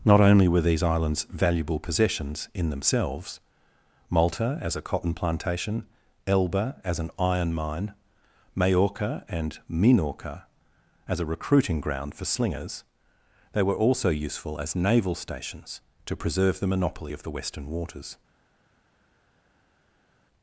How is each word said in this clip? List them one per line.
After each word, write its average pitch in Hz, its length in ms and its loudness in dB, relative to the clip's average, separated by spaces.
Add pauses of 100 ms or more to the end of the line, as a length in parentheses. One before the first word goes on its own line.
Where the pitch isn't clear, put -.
Not 104 180 8
only 101 260 8
were 87 140 4
these 82 200 2
islands 80 480 0
valuable 82 500 0
possessions 76 760 -2
in 85 160 0
themselves 73 680 -4 (680)
Malta 87 500 2
as - 160 -4
a 78 60 -4
cotton 85 320 -2
plantation, 87 720 -4 (400)
Elba 98 580 0
as 85 160 -4
an 82 200 -4
iron 90 340 0
mine, 80 400 -4 (640)
Majorca 95 720 2
and 82 300 -4 (100)
Minorca 82 760 2 (640)
as 90 120 -2
a 85 60 -2
recruiting 82 560 2
ground 71 340 -6
for - 100 -10
slingers; 82 580 -4 (680)
they 107 80 0
were 95 160 0
also 113 320 2
useful 76 500 -4
as 73 160 -6
naval 92 380 2
stations - 680 -12 (260)
to 80 100 -6
preserve 90 420 0
the 95 140 0
monopoly 80 400 -2
of 71 120 -10
the 78 80 -8
Western 71 360 -8
waters. 78 500 -8 (2250)